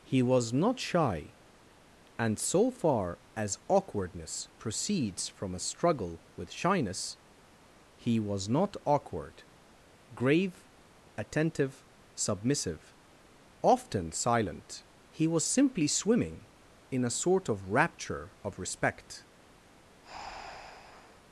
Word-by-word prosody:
He 130 Hz, -2 st, +3 dB
was 125 Hz, -2 st, +3 dB
not 225 Hz, -, +2 dB
shy, 160 Hz, -, 0 dB, 0.8 s
and 110 Hz, -2 st, 0 dB
so 220 Hz, +10 st, +4 dB
far 135 Hz, -, 0 dB, 0.2 s
as 105 Hz, -2 st, -3 dB
awkwardness 95 Hz, -, -1 dB
proceeds 115 Hz, -, -2 dB
from 95 Hz, -3 st, -8 dB
a -, -, -9 dB
struggle 90 Hz, -, -1 dB
with -, -, -11 dB
shyness, -, -, 0 dB, 0.8 s
he 115 Hz, -1 st, 0 dB
was 100 Hz, -1 st, -3 dB
not 195 Hz, -, +2 dB
awkward; 145 Hz, -1 st, -1 dB, 0.7 s
grave, 155 Hz, +10 st, +2 dB, 0.5 s
attentive, 150 Hz, -4 st, -1 dB, 0.3 s
submissive, 105 Hz, -, -1 dB, 0.7 s
often 80 Hz, -1 st, +3 dB
silent, 115 Hz, 0 st, -1 dB, 0.2 s
he 160 Hz, -, 0 dB
was 160 Hz, -2 st, +2 dB
simply 255 Hz, -, +4 dB
swimming 190 Hz, -, +2 dB, 0.4 s
in 130 Hz, -1 st, 0 dB
a 120 Hz, -, 0 dB
sort 185 Hz, +10 st, +2 dB
of 95 Hz, -4 st, -3 dB
rapture -, -, 0 dB
of -, -, -7 dB
respect. -, -, -3 dB
130 Hz, 100 wpm, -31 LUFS, 105-165 Hz, 0.8 s, so